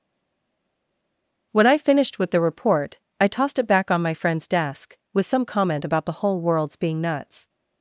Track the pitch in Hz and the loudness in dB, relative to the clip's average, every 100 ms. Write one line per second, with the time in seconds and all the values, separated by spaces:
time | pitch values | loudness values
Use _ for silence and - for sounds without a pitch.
0 | _ _ _ _ _ _ _ _ _ _ | _ _ _ _ _ _ _ _ _ _
1 | _ _ _ _ _ 214 226 302 - 277 | _ _ _ _ _ 2 4 4 4 2
2 | 262 - 185 175 165 - 233 160 143 - | 2 -2 -2 0 0 -2 0 0 -2 -12
3 | _ _ 202 - 277 - 226 190 190 175 | _ _ -2 0 -2 -2 2 0 2 -2
4 | 170 160 170 165 - 175 147 139 - - | -2 -2 -2 -4 -2 -2 -2 -8 -16 -20
5 | _ 196 185 254 247 208 185 151 151 160 | _ -4 0 -2 0 0 0 -2 -2 -2
6 | 160 160 202 185 170 160 151 - 170 160 | -2 -4 -2 0 0 0 -2 -4 -4 -2
7 | 170 147 - - - _ _ _ | -4 -6 -8 -18 -20 _ _ _